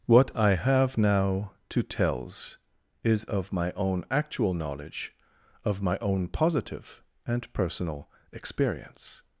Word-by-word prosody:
What 120 +3 +8
I 105 -4 +5
have 130 +5 +3
now 100 -2 +2 0.2
to - - +1
tells 60 -1 -1 0.5
is 110 -2 +3
of 100 -5 -3
my 90 -1 0
own 95 -2 -1
actual 135 -8 +1
knowledge 75 -4 -6 0.5
of 100 -1 -1
my 90 -2 +1
own 95 -3 0
positive 155 - -1 0.2
and 120 0 -3
personal 85 -5 -3 0.2
experience. - - -3
100 Hz, 120 wpm, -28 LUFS, 90-120 Hz, 0.5 s, What